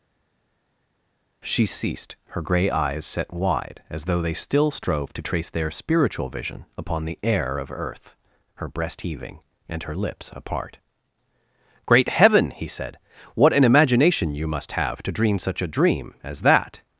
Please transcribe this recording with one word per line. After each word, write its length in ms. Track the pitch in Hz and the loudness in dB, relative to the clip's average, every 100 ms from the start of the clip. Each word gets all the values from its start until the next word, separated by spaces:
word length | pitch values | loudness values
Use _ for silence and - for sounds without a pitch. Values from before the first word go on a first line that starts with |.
| _ _ _ _ _ _ _ _ _ _ _ _ _ _ | _ _ _ _ _ _ _ _ _ _ _ _ _ _
She 200 | - - | -4 0
ceased, 500 | 107 - 104 69 - - _ | 0 0 -4 -6 -12 -18 _
her 120 | - | -8
grey 300 | 78 90 95 | 0 2 2
eyes 340 | 78 73 73 | 0 -2 -2
set 280 | 76 - - | -4 -4 -4
wide, 480 | 85 95 76 - - _ | -2 0 0 -4 -16 _
as 160 | 80 | -6
though 160 | 80 87 | -2 0
they 120 | 82 | 0
still 380 | 82 - 143 151 | -4 0 2 2
strove 400 | - - 76 71 | -2 -2 -2 -2
to 80 | - | -8
trace 280 | - 85 - | -4 -4 -2
their 200 | 82 78 | -4 -4
spiritual 600 | - - 165 123 - 67 | -6 -2 2 2 0 -6
vision 360 | 60 - - - - | -6 -8 -10 -12 -10
upon 260 | 82 80 | -4 -4
the 160 | 80 - | -4 -4
air 360 | 113 98 65 69 | 0 0 0 -4
of 120 | 69 | -6
earth, 460 | 65 73 - - _ _ _ _ | -8 -8 -10 -20 _ _ _ _
her 140 | - 78 | -10 -8
breast 320 | 85 82 - | -4 -4 -4
heaving, 400 | 90 69 62 - _ _ - | -6 -6 -10 -14 _ _ -10
and 180 | 82 | -8
her 120 | - 80 | -6 -4
lips 340 | 95 - - | -4 -6 -14
apart. 420 | - - 67 50 - _ _ _ _ _ _ _ _ _ _ - | -12 -6 -6 -8 -16 _ _ _ _ _ _ _ _ _ _ 4
"Great 220 | 120 127 | 4 4
heaven!" 420 | - 208 214 78 | 6 6 6 2
he 180 | - 80 | -4 -8
said, 300 | - 65 - _ - - | -6 -8 -10 _ -20 -12
"what 200 | - - | 4 4
an 100 | 123 | 6
imagination 720 | 127 135 147 120 160 - 80 | 6 6 6 4 4 2 -2
you 120 | 71 78 | -2 -2
must 260 | 76 - | -4 -4
have 280 | - 69 - | -4 -4 -4
to 120 | - | -6
dream 260 | 87 110 101 | 0 2 2
such 240 | - 87 | 0 -4
a 100 | 87 | -4
dream 420 | 127 175 76 60 - | 2 2 2 -6 -12
as 200 | 69 73 | -10 0
that." 400 | 117 151 - - _ | 2 2 0 -18 _